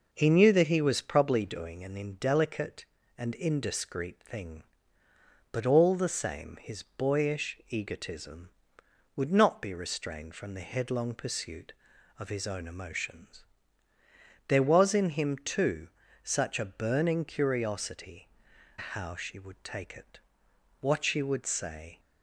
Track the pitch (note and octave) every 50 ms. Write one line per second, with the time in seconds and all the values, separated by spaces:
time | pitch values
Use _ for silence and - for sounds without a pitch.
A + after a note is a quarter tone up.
0 | _ _ _ - D3+ D#3 D#3+ F3 G3+ A3 G3+ F#3 E3 D3 E3+ D#3+ D3 C#3+ A#2+ -
1 | - - - D3 C#3+ C#3 B2+ A2+ G#2 F#2 - E2+ E2 E2 E2 F2 F2+ F#2+ G2 G2
2 | G2+ G2+ F#2+ F#2+ - C3 C#3 D#3 D#3+ D3+ - - D3+ - - - - _ _ _
3 | _ _ _ - A#2+ A#2+ A2+ - F3 D#3+ D3+ C#3+ A#2+ G2+ - - - _ - F2
4 | F2 F2+ F2 _ _ - - A2 F2+ E2 D#2+ D#2+ - _ _ _ _ _ _ _
5 | _ _ _ _ _ _ _ _ _ _ - A#2 A2 B2 C#3 D#3 E3+ F3+ F#3+ F3+
6 | F#3 E3 - - - - D2 D2+ D#2+ D#2+ E2 - - - A2 - - _ _ -
7 | B2+ C3+ C#3+ D3 D3+ D3 D3+ D3 - - - - - _ B2 A2 G#2 - F2 -
8 | - - E2+ D2+ - C#2+ D2+ E2 F2 F2+ _ _ _ _ _ - _ _ _ _
9 | _ _ _ - C3+ D3 F#3 G3+ A3 E3+ - - - G#2 F#2 E2+ F2+ - - -
10 | - F2+ D#2+ D#2 D#2 D#2+ D#2 - - G2+ F#2+ F#2+ E2+ - - B2+ B2 - B2+ A#2+
11 | A#2+ A#2+ A#2 - - B2 - - - - D#2+ E2+ - - - _ _ _ - -
12 | - _ _ - G#2+ - G#2 G2+ - G#2 F#2+ F#2 E2+ E2 E2+ F2+ F#2 E2+ D#2+ -
13 | - - - E2 F2 _ - - - _ _ _ _ _ _ _ _ _ _ _
14 | _ _ _ - - - - _ _ - D3 C3+ C3+ C#3 D#3+ F3+ G3 G3 G#3 G#3
15 | G3 F3 C#3 D#3+ D3 C#3+ C#3 C#3 - - - - F#3 B2+ E2+ D#2+ D#2+ - _ _
16 | _ _ - _ _ - - - C3 - - - A2 F#2+ - - A2+ A2 B2 C#3+
17 | E3 E3+ D#3+ E3 D#3 - - - C#3+ C3+ C3 B2 A2+ G#2+ G#2 G#2 - - F2+ -
18 | - F#2 F2 - - _ _ _ _ _ - - - _ _ - - - - G#2+
19 | F#2 E2 F2 - - - - G2 F#2+ F#2+ F#2+ _ _ - - G#2 F2+ - - -
20 | - _ - - _ _ _ _ _ _ _ _ _ _ _ _ - C3+ D3+ -
21 | - - - D3+ C#3 C#3 C#3 B2+ - - - - - E2+ D#2+ D#2 D#2+ E2 - _
22 | _ _ _ _